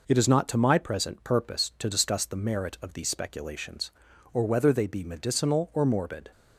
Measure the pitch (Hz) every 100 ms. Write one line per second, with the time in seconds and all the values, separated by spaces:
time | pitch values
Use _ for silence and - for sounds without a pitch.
0 | - 127 117 131 - 117 123 165 - 98
1 | - - - 120 - - - _ 110 98
2 | - 101 - 95 110 104 90 - 85 82
3 | 80 - 87 - 76 73 - - - _
4 | - - - 123 110 117 147 123 101 98
5 | 85 82 120 - 147 151 170 151 143 107
6 | 85 76 - _ _